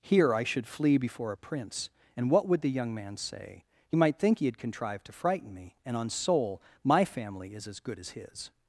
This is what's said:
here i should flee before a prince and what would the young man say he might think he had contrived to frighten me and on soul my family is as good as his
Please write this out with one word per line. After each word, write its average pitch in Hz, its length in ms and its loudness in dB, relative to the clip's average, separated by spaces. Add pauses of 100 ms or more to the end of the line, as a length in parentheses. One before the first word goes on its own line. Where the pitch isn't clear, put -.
here 170 320 6
i 113 100 0
should 123 240 -4
flee 147 300 4
before 120 340 -2
a 101 60 -6
prince - 520 -8 (260)
and 123 160 0
what 196 160 4
would 180 140 4
the 143 100 0
young 120 240 -4
man 101 220 -10
say 98 480 -14 (240)
he - 80 0
might 160 240 6
think 214 200 4
he 151 80 -2
had 120 120 0
contrived 107 480 -8
to - 80 -18
frighten 170 400 -4
me 90 220 -16 (100)
and 123 100 -6
on 117 140 -2
soul 117 520 -2 (220)
my 160 220 4
family 101 480 -10
is 104 140 -12
as 101 120 -12
good 110 200 -10
as 90 120 -14
his - 400 -16 (180)